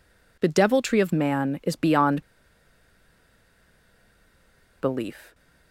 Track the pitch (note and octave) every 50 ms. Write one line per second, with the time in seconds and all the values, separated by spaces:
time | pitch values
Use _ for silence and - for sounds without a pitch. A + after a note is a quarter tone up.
0 | _ _ _ _ _ _ _ _ - F3 D#3 F#3+ F#3+ G#3+ B3+ C4+ B3 - A#3 G#3+
1 | G3 F3+ F3+ D#3 D3 C#3+ C#3 C#3 C#3 C3+ C#3 C#3 - F3 D#3+ _ - D#3+ D3+ D3
2 | C#3+ C#3+ C#3+ D3 - _ _ _ _ _ _ _ _ _ _ _ _ _ _ _
3 | _ _ _ _ _ _ _ _ _ _ _ _ _ _ _ _ _ _ _ _
4 | _ _ _ _ _ _ _ _ _ _ _ _ _ _ _ _ - C3+ C3 B2+
5 | A2+ G2 - - - - _ _ _ _ _ _ _ _